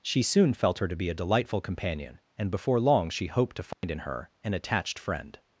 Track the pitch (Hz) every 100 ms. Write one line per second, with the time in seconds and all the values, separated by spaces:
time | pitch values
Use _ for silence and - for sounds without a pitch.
0 | - 135 117 196 175 120 98 - 92 87
1 | 87 82 87 113 123 104 - 90 92 76
2 | 64 - _ - 101 95 - 120 127 131
3 | 82 - 90 123 123 - - - 90 78
4 | 76 64 - _ 110 95 - 107 - -
5 | - 80 - - _ _